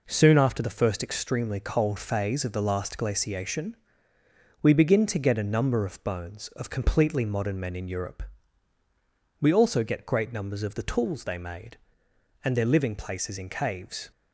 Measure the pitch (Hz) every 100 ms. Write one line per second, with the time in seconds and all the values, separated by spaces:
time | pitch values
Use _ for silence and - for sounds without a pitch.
0 | - - 156 151 135 - 113 - 117 104
1 | - - - 123 113 101 - - 107 101
2 | - 110 101 139 120 107 104 101 98 -
3 | 110 101 - 95 98 - 180 233 _ _
4 | _ _ _ _ _ _ 147 151 156 196
5 | 214 160 131 110 104 110 135 120 98 -
6 | - 90 85 104 - - 127 - - -
7 | 156 151 107 101 101 95 90 90 92 90
8 | 90 - - - _ _ _ _ _ _
9 | _ _ _ _ 147 185 233 131 113 113
10 | - 117 113 113 98 101 104 - - -
11 | 226 139 - 87 87 87 113 - _ _
12 | _ _ _ _ 135 120 117 151 131 104
13 | - 95 - 98 92 - 135 92 107 -
14 | - _ _